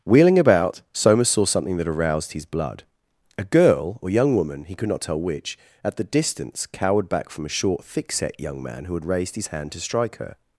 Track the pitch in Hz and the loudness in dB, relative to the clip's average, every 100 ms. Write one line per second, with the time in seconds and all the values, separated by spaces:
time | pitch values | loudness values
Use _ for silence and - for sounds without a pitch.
0 | - 123 175 185 139 90 90 - _ - | 6 8 8 6 6 4 2 -6 _ 2
1 | 110 110 120 - 98 95 87 90 82 78 | 4 4 4 2 2 0 -2 -4 -2 -2
2 | 82 78 - 80 73 80 73 50 _ _ | -2 -2 -4 -12 -8 -6 -6 -10 _ _
3 | _ _ _ - 95 160 175 71 78 113 | _ _ _ -12 2 6 6 4 -2 -8
4 | 92 107 143 113 78 71 76 95 107 95 | -2 2 2 2 0 -6 -12 -6 -4 -4
5 | - 78 90 73 - - _ _ 104 - | -4 -4 -4 -6 -8 -14 _ _ -8 -6
6 | 101 151 156 - - - - - 95 104 | -2 0 -2 -8 -10 -10 -12 -4 0 0
7 | 92 87 - - 76 - 98 90 - - | 0 -6 -6 -12 -8 -2 -2 -2 -6 -10
8 | - - 85 - 73 67 65 60 85 85 | -6 -6 -6 -8 -10 -10 -10 -12 -8 -6
9 | 80 90 92 110 - 78 73 85 - 117 | -4 -4 -4 -8 -8 -8 -10 -10 -4 -4
10 | 117 - - - _ | -4 -6 -14 -14 _